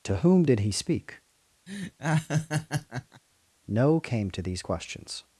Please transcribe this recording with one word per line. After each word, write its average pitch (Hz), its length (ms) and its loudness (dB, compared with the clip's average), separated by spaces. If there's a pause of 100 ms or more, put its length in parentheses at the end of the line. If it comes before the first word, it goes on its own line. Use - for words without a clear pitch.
To 98 140 0
whom 180 280 6
did 127 160 4
he 104 120 0
speak? - 480 -4 (2500)
No 139 320 4
came 107 320 -2
to 92 120 -6
these 90 180 -4
questions. - 640 -8 (160)